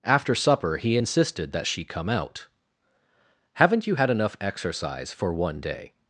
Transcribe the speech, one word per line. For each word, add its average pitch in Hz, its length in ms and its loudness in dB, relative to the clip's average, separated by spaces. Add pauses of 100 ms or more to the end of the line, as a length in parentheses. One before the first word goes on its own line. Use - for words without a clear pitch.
After 131 320 2
supper 87 420 2
he 117 200 2
insisted 113 580 0
that 85 140 -4
she 85 180 -6
come 85 240 -6
out. 95 380 -4 (1080)
"Haven't 214 320 4
you 190 100 0
had 135 160 2
enough 107 300 0
exercise 82 720 -6
for 90 220 -2
one 82 260 -2
day?" - 340 -8 (160)